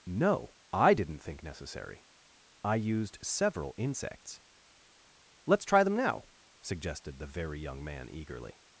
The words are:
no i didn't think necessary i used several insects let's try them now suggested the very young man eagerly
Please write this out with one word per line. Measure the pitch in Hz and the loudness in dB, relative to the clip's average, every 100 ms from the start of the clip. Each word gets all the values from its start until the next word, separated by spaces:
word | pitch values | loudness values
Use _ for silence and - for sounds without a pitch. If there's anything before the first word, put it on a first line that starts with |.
no | - 92 185 185 117 - - | -4 2 4 2 -2 -16 -4
i | 95 147 | 6 6
didn't | 208 80 76 | 6 2 -6
think | - 73 | -8 -10
necessary | 78 - 69 - 50 - - - - - - - | -12 -12 -12 -10 -12 -14 -20 -20 -20 -20 -20 -6
i | 104 | 0
used | 113 107 110 107 - | 0 2 0 -2 -6
several | - - 202 90 71 - | -6 0 0 0 -6 -2
insects | 127 135 - - - - - - - - - - - - - - | -4 -2 -6 -8 -16 -16 -20 -20 -20 -20 -20 -20 -20 -20 -20 -10
let's | - 196 | 2 2
try | - 196 | 6 6
them | 196 | 6
now | 214 254 110 - - - - | 4 0 -2 -10 -20 -20 -18
suggested | - 87 85 73 - 67 | -8 -4 -4 -6 -10 -10
the | 73 | -8
very | 73 82 76 | -6 -4 -4
young | 73 67 | -6 -8
man | 73 71 60 | -8 -8 -10
eagerly | 78 78 123 117 - - - | -12 -10 -10 -10 -14 -20 -20